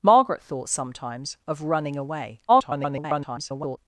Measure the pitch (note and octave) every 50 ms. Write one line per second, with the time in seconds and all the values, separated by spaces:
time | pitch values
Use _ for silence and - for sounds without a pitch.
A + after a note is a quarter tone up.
0 | - G3 A3 B3+ C4 - F3 - _ - D3+ C3 B2 - - - C3+ B2+ B2+ -
1 | - A#2+ A#2+ B2 C#3 C#3+ - _ _ - D#3 C#3+ D#3 D3+ D#3+ D#3 D3+ D3 C#3 C#3+
2 | C#3 C#3 D#3 D3+ B2+ A2+ A2+ _ _ - A#3 C4 B3+ - D3 C#3+ C#3+ C#3+ C#3 C#3
3 | D3 D3+ D3 D3 C#3+ - A#2+ A#2+ - - C3+ C3+ C#3+ C#3 C3 - _